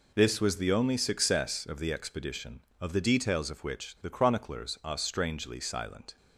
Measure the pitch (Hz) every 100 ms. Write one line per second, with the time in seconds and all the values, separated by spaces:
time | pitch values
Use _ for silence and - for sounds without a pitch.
0 | _ - 110 - 104 92 92 101 127 131
1 | - 98 - 90 65 - - 76 80 73
2 | - 78 71 64 62 64 _ _ 90 95
3 | 98 127 113 85 73 78 73 65 - -
4 | 87 - 127 117 - 64 58 - 78 76
5 | - - 85 78 65 60 - 60 55 50
6 | - - _